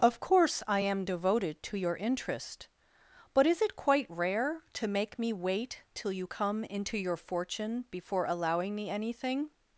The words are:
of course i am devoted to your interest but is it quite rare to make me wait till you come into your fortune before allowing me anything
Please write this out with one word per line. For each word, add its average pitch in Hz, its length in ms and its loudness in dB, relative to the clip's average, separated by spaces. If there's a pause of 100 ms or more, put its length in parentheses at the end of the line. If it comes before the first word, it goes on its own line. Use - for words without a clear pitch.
of 240 180 6
course - 480 4
i 202 120 2
am 196 260 0
devoted 185 600 0
to - 120 -6
your 180 220 0
interest 202 680 -4 (680)
but 269 120 6
is 330 140 4
it 427 160 2
quite 277 320 2
rare 202 540 -2 (120)
to 226 140 -2
make 202 300 -2
me 233 160 -2
wait 190 480 -4 (120)
till - 160 -4
you 185 160 -4
come 214 380 -2
into 202 340 -4
your 180 200 0
fortune 214 760 -4
before 180 340 -2
allowing 175 520 0
me 208 120 -6
anything 247 640 -4 (260)